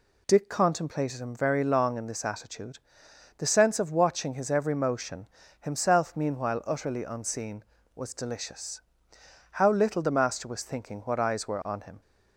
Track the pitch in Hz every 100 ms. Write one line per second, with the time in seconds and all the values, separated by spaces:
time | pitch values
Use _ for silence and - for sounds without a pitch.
0 | _ _ - 196 - - 180 160 156 -
1 | 135 123 123 120 135 139 139 135 123 120
2 | 113 110 110 104 - - 110 - _ _
3 | - - - _ 156 214 220 220 175 156
4 | 175 - 147 131 131 147 151 143 135 120
5 | - 87 104 _ - _ - 147 - 175
6 | 160 156 151 131 120 117 - 151 147 123
7 | 71 117 110 - 110 104 _ _ _ -
8 | 127 - 120 117 - - - - _ _
9 | _ - - - _ - 196 208 214 180
10 | 156 139 127 - 117 117 - 127 - 104
11 | 101 120 113 110 - 101 101 104 98 95
12 | _ _ _